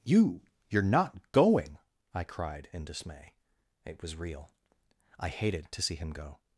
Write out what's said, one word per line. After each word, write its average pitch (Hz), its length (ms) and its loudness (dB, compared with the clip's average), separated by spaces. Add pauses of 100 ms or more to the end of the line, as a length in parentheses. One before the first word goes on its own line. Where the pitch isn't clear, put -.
"You 165 380 4 (280)
you're 104 120 2
not 104 500 0
going!" 135 460 4 (360)
I 87 100 -4
cried 76 480 -10
in 82 140 -8
dismay. 73 500 -14 (500)
It 80 160 -14
was 80 140 -10
real. 80 360 -10 (680)
I 85 100 -6
hated 90 420 -4
to - 100 -10
see 87 140 -4
him 78 160 -8
go. 73 280 -14 (180)